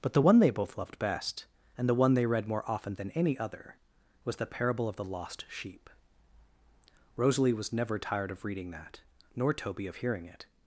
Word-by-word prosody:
But - - -2
the 140 - +7
one 195 +11 +10
they 165 - +8
both 105 -2 -4
loved - - -8
best, - - -3 0.3
and 125 0 -1
the 120 - +5
one 130 +1 +6
they 125 -1 +4
read 115 -2 +1
more 110 0 -3
often 105 -2 -4
than 100 0 -8
any 165 -5 +1
other, 110 -1 -8 0.5
was - - -3
the - - -3
parable 120 -1 -1
of 105 - -9
the 100 - -6
Lost 90 -2 -8
Sheep. - - -11 1.3
Rosalie 130 0 +4
was 110 -1 -5
never 115 -3 -1
tired 100 -3 -3
of 95 +1 -12
reading 95 -4 -6
that, 80 -1 -15 0.3
nor 130 +5 +2
Toby 100 -4 -6
of 90 - -9
hearing 115 -9 -3
it. 85 -2 -18
110 Hz, 205 wpm, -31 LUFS, 100-125 Hz, 1.3 s, one